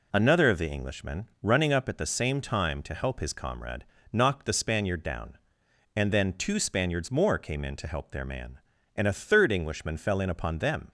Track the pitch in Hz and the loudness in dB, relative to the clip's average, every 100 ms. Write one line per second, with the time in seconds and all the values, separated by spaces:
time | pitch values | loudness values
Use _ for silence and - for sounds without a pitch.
0 | _ 101 117 170 139 85 80 71 65 - | _ 4 6 8 6 4 0 -4 -6 -8
1 | - 78 110 _ 98 127 156 135 120 - | -8 -8 -8 _ 2 4 4 2 0 -6
2 | 80 - 120 139 - 104 85 71 - 80 | -4 -2 0 -2 -2 0 0 -2 -8 -4
3 | 131 - 73 - 65 60 58 62 - _ | -4 -2 -6 -6 -8 -8 -10 -10 -12 _
4 | - 107 127 135 - 104 - 110 98 87 | -6 2 2 2 -2 -2 0 0 0 -2
5 | 78 60 55 - _ _ _ _ _ - | -4 -6 -8 -18 _ _ _ _ _ 0
6 | 104 107 98 90 - 202 - 98 90 85 | 2 4 2 0 -4 -2 0 0 0 -2
7 | 80 131 202 101 - 73 69 67 76 73 | -2 0 2 2 -2 -6 -4 -6 -6 -8
8 | - - 65 65 62 65 _ _ _ - | -6 -8 -6 -8 -12 -16 _ _ _ -2
9 | 101 98 - 214 180 95 80 76 - 80 | 0 -2 4 4 6 2 -2 -6 -6 -4
10 | - 98 92 85 82 80 131 131 - | -2 0 0 -2 -4 -2 -2 -4 -8